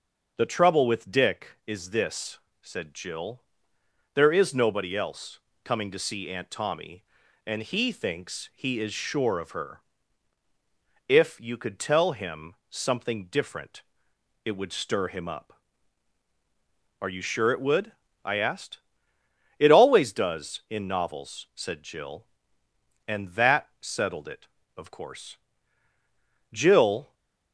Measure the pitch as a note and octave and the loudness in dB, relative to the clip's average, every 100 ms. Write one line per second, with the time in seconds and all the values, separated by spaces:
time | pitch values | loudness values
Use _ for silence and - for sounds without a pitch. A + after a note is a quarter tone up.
0 | _ _ _ - A#2 - F3 D#3 B2 A2+ | _ _ _ -4 -2 6 6 6 2 0
1 | - C3 A#2 F2+ - - - G#2 F2+ A2 | 0 2 2 0 -14 -18 -10 -10 -4 -2
2 | F#2 - - - _ _ - F#2+ D#2 - | -2 -6 -12 -16 _ _ -12 -12 -10 -12
3 | F#2 D#2+ F#2 B2+ _ _ _ _ _ _ | -10 -8 -10 -12 _ _ _ _ _ _
4 | _ - D3 F3 F#3 C#3 A2+ G2+ F#2 G2 | _ 4 6 6 2 4 2 2 -4 -4
5 | E2+ - - - _ _ - A#2 G2+ F#2 | -4 -6 -18 -20 _ _ -6 -4 -4 -8
6 | - G#2 E2 F#2 - - G#2 D#2+ D#2+ F2+ | -8 -8 -8 -10 -10 -6 -4 -6 -10 -18
7 | _ _ _ _ - G#2+ A2 G#3 B3 - | _ _ _ _ -8 -6 -4 -4 -4 -4
8 | G2+ E2+ F#2 - - _ C3 A#2+ G#2+ - | -6 -6 -10 -14 -14 _ -6 -4 -6 -6
9 | - D3 B2 F2+ D#2+ F2 C#2+ - _ _ | -4 -2 0 -2 -6 -10 -10 -14 _ _
10 | _ _ _ _ _ _ _ _ _ _ | _ _ _ _ _ _ _ _ _ _
11 | - C#3+ E3 - A#2 A#2 A#2+ G2 - D3+ | 4 4 4 -4 -10 -6 -8 -8 0 2
12 | F3+ A#2 F#2 D#2 D#2+ - _ - - B2 | 2 -2 -10 -10 -16 -20 _ -8 -4 -4
13 | - A2+ F2+ C#3+ - - C#2 - _ _ | -4 -8 -4 -6 -4 -12 -14 -20 _ _
14 | _ _ _ _ A2+ G2 F#2+ - - G#2 | _ _ _ _ -8 -6 -8 -8 -4 -4
15 | F2+ F#2 E2+ D2+ _ _ _ _ _ _ | -4 -6 -8 -10 _ _ _ _ _ _
16 | _ _ _ _ _ _ _ _ _ _ | _ _ _ _ _ _ _ _ _ _
17 | G2 F#2 F2 - A2+ B2+ C3+ D#3+ G#3+ _ | -8 -8 -6 0 0 0 0 0 -2 _
18 | _ _ - G#2 A2 F#3+ - - _ _ | _ _ -6 -2 -2 -4 -14 -20 _ _
19 | _ _ _ _ _ _ D3 D#3+ C4 A#3+ | _ _ _ _ _ _ 10 10 10 8
20 | A#2+ G#2+ F#2+ D#2+ D2 - _ G#2+ F#2+ F#2+ | 4 0 -2 -2 -10 -16 _ -8 -2 -2
21 | E2+ C#2+ C#2 - - - - D#2+ D2+ D#2+ | -2 -6 -14 -16 -18 -12 -10 -8 -10 -12
22 | C#2+ D#2 _ _ _ _ _ _ _ _ | -12 -14 _ _ _ _ _ _ _ _
23 | - G#2+ F#2+ F2+ B2 C#3+ - _ - - | -8 -6 -6 2 4 4 0 _ -10 -2
24 | G2 E2+ D2 - _ _ _ - D#2+ - | -2 -2 -12 -16 _ _ _ -20 -18 -14
25 | D2 - - - _ _ _ _ _ _ | -14 -14 -18 -20 _ _ _ _ _ _
26 | _ _ _ _ _ A2 D3+ G3 G#2+ G#2+ | _ _ _ _ _ 2 6 8 6 2
27 | D3 _ _ _ _ | -6 _ _ _ _